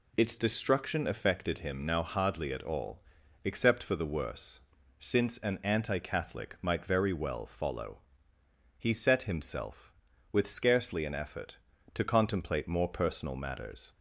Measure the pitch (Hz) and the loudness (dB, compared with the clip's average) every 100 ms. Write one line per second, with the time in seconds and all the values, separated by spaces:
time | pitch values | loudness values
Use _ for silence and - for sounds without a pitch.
0 | _ - 117 - 117 - - 135 - 160 | _ 0 2 2 4 4 4 2 2 -2
1 | 147 101 98 90 - 80 76 67 76 82 | -2 2 2 2 -2 -2 -4 -4 0 0
2 | 85 98 95 85 73 65 - 78 50 - | 0 0 0 0 -4 -4 -4 -4 -4 -10
3 | - - - - 101 - 123 117 - 87 | -20 -20 -20 -6 -4 4 4 4 -2 -2
4 | 78 73 60 - - - _ _ _ _ | 0 -2 -2 -6 -12 -14 _ _ _ _
5 | - 123 120 - 107 95 101 107 110 95 | 0 2 2 -2 -4 -2 0 0 0 -4
6 | - 90 78 58 53 - 90 85 - 92 | 0 -2 -2 -10 -12 -4 -2 -2 2 2
7 | 98 82 73 58 53 - 73 60 52 52 | 2 0 -2 -4 -8 -4 -4 -4 -8 -12
8 | _ _ _ _ _ _ _ _ 117 113 | _ _ _ _ _ _ _ _ 0 4
9 | - 131 107 82 - 62 53 - - _ | 4 4 2 -2 -2 -6 -6 -10 -20 _
10 | _ _ _ 101 98 - 123 123 - 87 | _ _ _ 0 2 2 4 4 2 -2
11 | 76 71 76 - - - _ _ - - | -2 -4 -6 -8 -12 -16 _ _ -12 -4
12 | 107 117 107 98 - 78 76 85 87 - | 2 4 4 -2 -2 -2 0 0 0 0
13 | 87 - 76 65 69 64 55 50 - _ | 0 0 -6 -6 -6 -6 -8 -12 -14 _